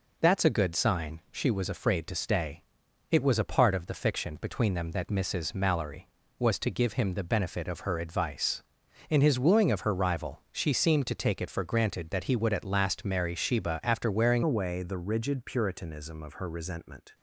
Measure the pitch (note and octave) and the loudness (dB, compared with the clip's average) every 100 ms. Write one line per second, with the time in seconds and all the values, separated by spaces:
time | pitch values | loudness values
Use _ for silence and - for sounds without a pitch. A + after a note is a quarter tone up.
0 | _ _ E3 G3 D3+ A2+ F#2 E2 A2+ F2+ | _ _ 2 4 4 4 2 2 2 2
1 | D#2 D#2+ _ - C3+ G2 F#2 F#2 A#2+ F2+ | -2 -8 _ -2 0 0 -2 -2 0 0
2 | D#2+ F2+ - G2 D#2 C#2+ _ _ _ _ | 0 -8 0 0 0 -8 _ _ _ _
3 | _ D#3 C3+ G#2+ G2+ - A#2 F2+ E2+ - | _ 2 4 2 2 4 4 4 -4 -2
4 | A2+ - - D#2 G2+ - A2 F2+ E2 E2 | -2 -2 -8 -6 -8 0 2 2 -2 -4
5 | F2 G2 F#2+ F2+ D#2+ F#2+ G2 F2 D2+ D2 | 0 -2 0 -2 -4 0 0 0 -2 -10
6 | - _ _ _ A#2+ G2+ B2 G2 A#2+ - | -18 _ _ _ 0 2 -2 0 0 2
7 | G2+ F#2 F2+ A2 F2+ - E2 E2+ G2+ E2+ | 0 -2 0 0 0 -2 -4 -4 -2 -2
8 | E2+ F#2+ D#2+ C#2+ - - _ _ _ - | -2 -2 -2 -2 -6 -6 _ _ _ -20
9 | - D3+ D3 B2+ C#3 G#3+ F3+ G2+ A2 F#2 | 0 4 4 4 4 4 4 2 0 0
10 | F#2 E2+ D2+ C#2 _ - D#3 B2+ E3+ D3+ | 0 0 -4 -10 _ -4 -2 2 2 2
11 | C3+ A2+ B2 G2 F2 - F2+ A#2 A2 - | 0 -2 -2 -2 -4 -4 0 0 0 -2
12 | D#2+ F#2 F2 B2 A2 G2 G2 G2 G2 - | -4 -4 0 0 2 0 0 0 0 -2
13 | G2 F#2+ F2 F2 - A#2 F2 D#2+ - A#2 | -2 -2 -2 -4 -2 0 0 -2 0 0
14 | A#2 G2+ A#2 A#2+ D#3 A2+ F#2 F2+ F2 F#2 | 0 2 2 2 2 0 -2 -4 -4 -6
15 | F2+ A2+ A#2 C#3 - B2 G#2 - E2 D2+ | -2 -2 -2 -4 -4 -2 -2 -2 -8 -8
16 | D#2 D#2 D2+ - F2+ E2+ E2 E2+ - C#2 | -8 -8 -10 -6 -6 -4 -4 -8 -8 -18
17 | - _ | -18 _